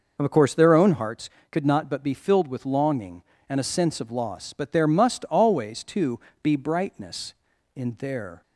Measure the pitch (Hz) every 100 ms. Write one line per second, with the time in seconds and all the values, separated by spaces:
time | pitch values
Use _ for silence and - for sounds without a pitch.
0 | _ - 139 156 143 - 165 156 202 131
1 | 110 117 - _ _ - 143 147 151 139
2 | 143 131 - 196 151 127 135 135 151 139
3 | 95 87 _ _ _ 135 123 - 170 -
4 | 117 120 113 90 - - 147 165 156 160
5 | 240 - - 160 226 170 107 117 - 214
6 | 147 117 _ _ 151 147 135 170 202 -
7 | 90 - - _ _ _ _ - 120 117
8 | 135 131 98 85 _